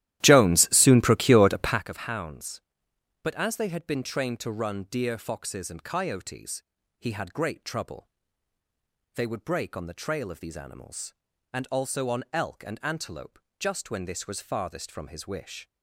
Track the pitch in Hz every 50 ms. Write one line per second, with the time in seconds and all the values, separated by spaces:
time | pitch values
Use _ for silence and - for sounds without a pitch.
0 | _ _ _ _ - - 147 135 107 90 85 82 - - - - - 139 127 120
1 | - - 113 - - - 127 110 98 98 - - - - - 110 - - 101 -
2 | - - 117 107 90 78 71 60 - - - - _ _ _ _ _ _ _ _
3 | _ _ _ _ _ 160 - - 175 226 220 - 220 196 160 170 - - 151 135
4 | 123 - - 151 135 123 120 - - 120 107 107 117 104 101 98 95 _ - 123
5 | 123 120 117 110 - - 117 - - - - 98 87 - 85 82 _ - - 180
6 | 190 165 107 92 - - - 57 53 - - - _ _ _ _ _ _ _ _
7 | - 120 104 104 101 90 - 139 160 147 - - _ - - 117 98 - 67 -
8 | _ _ _ _ _ _ _ _ _ _ _ _ _ _ _ _ _ _ _ _
9 | _ _ _ - 120 110 113 104 _ - 175 165 113 90 - 92 87 85 85 -
10 | - - 156 156 123 92 82 - - 82 78 82 71 67 - 64 - - - -
11 | - - _ _ _ _ _ _ _ _ - 131 131 - 135 131 135 - - 143
12 | 131 120 120 123 - _ - 165 143 - - _ - 101 107 - - 147 160 156
13 | - - 85 71 64 - _ _ _ _ _ _ - 196 196 - - - 113 98
14 | 90 90 90 - - - 101 - - - 135 110 92 82 - 80 - - - 90
15 | 76 69 76 80 - - 98 90 - - - - - _ _ _